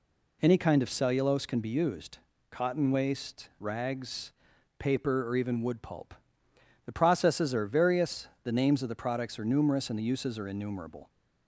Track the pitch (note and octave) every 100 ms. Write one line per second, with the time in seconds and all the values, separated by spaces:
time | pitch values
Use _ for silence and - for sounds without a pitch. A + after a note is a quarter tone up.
0 | _ _ _ _ D#3 F3+ E3 C#3+ B2 -
1 | B2+ C3 C3+ C#3 - A#2+ A2 B2+ E3 E2+
2 | - - _ _ _ - B2 C3+ C#3 C3+
3 | C3+ C#3 - - - _ G#2 A2 B2+ C3
4 | B2+ - - _ _ _ _ _ C#3 C3+
5 | C#3+ C3 A#2+ B2 B2 A#2+ A#2 A#2 - F2
6 | - - _ _ _ _ _ _ - -
7 | E3+ F3 F3 - D#3 B2 G2+ C#3+ F3 F3+
8 | E3+ - - _ - A#2 C3+ C#3+ B2 A2+
9 | B2+ A#2+ A#2+ - G#2+ C#3 D3+ C#3 - A2
10 | A2 C3 C3 A2 G2 G2+ G#2 G2 D#2+ D2+
11 | - _ _ _